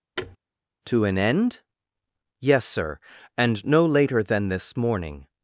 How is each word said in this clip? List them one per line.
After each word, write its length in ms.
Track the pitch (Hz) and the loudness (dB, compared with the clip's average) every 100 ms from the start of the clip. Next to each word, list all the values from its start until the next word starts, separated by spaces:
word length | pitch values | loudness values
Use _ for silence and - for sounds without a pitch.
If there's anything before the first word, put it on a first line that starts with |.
| _ - 90 - _ _ _ _ - | _ -12 -12 -20 _ _ _ _ -2
"To 180 | 120 | 0
an 120 | 104 95 | 2 0
end?" 440 | 104 160 240 - _ _ _ _ _ _ _ _ | 0 0 0 -4 _ _ _ _ _ _ _ _
"Yes, 260 | 131 135 | 2 2
sir. 360 | - - 80 73 - - - - | 0 -6 -6 -8 -18 -20 -12 -2
And 260 | 120 107 - | 0 0 2
no 180 | 151 | 2
later 380 | 170 143 143 120 | 4 2 2 0
than 240 | 104 107 101 | 0 -2 0
this 300 | 92 - - | -4 -6 -4
morning. 500 | 117 104 82 71 69 _ | -2 -2 -6 -12 -20 _